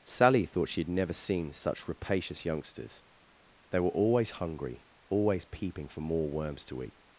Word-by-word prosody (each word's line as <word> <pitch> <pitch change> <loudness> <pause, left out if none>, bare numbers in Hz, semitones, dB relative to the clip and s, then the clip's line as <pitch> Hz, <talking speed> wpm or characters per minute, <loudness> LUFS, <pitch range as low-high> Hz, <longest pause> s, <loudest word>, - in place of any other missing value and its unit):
Sally 125 -4 +7
thought - - -1
she - - 0
had - - -5
never 90 0 0
seen 85 -7 +1
such - - -3
rapacious - - -2
youngsters. 80 -4 -5 0.7
They 90 - +2
were 90 - +3
always 115 +2 +4
hungry, 75 -8 -7 0.2
always 100 -2 +3
peeping 90 -7 -7
for 75 - -10
more 80 -1 0
worms 75 -1 -4
to 65 - -7
eat. 65 - -12
85 Hz, 165 wpm, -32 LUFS, 75-100 Hz, 0.7 s, Sally